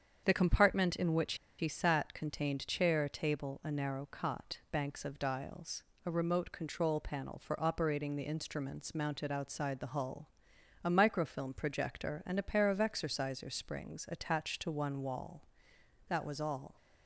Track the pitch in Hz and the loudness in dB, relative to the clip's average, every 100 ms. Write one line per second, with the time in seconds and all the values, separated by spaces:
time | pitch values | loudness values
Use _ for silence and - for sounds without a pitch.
0 | _ _ - - 175 - 202 196 180 - | _ _ 2 4 6 8 8 6 2 2
1 | 175 160 - - _ - 160 - 175 156 | 2 2 0 -4 _ -4 -4 2 4 4
2 | - - 151 - 147 135 - - 175 156 | 0 -4 -6 -2 -2 -2 -4 2 4 4
3 | 143 - 156 147 139 135 156 147 139 135 | 0 0 0 0 -4 -6 -4 -2 0 -2
4 | 143 - 160 127 - - _ 151 143 - | -6 -4 -2 -2 -8 -12 _ -2 0 -4
5 | 143 147 135 131 143 - 165 - _ _ | -8 -2 -2 0 -4 -8 -8 -10 _ _
6 | 175 165 170 175 175 - 156 - 160 151 | -2 0 2 2 0 -6 -8 0 2 2
7 | - 139 135 - - 147 160 - 156 147 | -2 -4 -6 -10 -6 0 0 2 2 2
8 | 143 143 139 156 - 151 139 147 - 156 | 0 -2 -2 -4 -4 -4 -4 -6 -6 -2
9 | 151 147 147 143 139 - 143 135 135 139 | -2 -2 -2 -2 -4 -4 -2 -2 -4 -2
10 | 131 143 151 _ - - - - 175 180 | -2 -6 -12 _ -20 -20 -20 -4 2 6
11 | 214 190 156 - 135 - 147 139 139 - | 6 4 -2 -2 -6 -2 -2 -2 -4 -2
12 | 156 151 - 185 - 208 202 196 220 - | -4 -4 -2 -2 0 4 4 4 0 0
13 | 147 - 135 131 - - - 143 - 160 | -4 -2 -2 -4 -6 -8 -6 -8 -6 -10
14 | - 165 - 156 - - - 147 143 139 | -8 -8 -2 -2 0 -4 -4 -2 -2 -2
15 | 135 131 - 165 - _ - - - - | -2 -4 -6 -14 -20 _ -20 -20 -20 -20
16 | - 170 147 143 151 135 135 - _ _ | -4 -2 -2 -4 -2 -4 -8 -18 _ _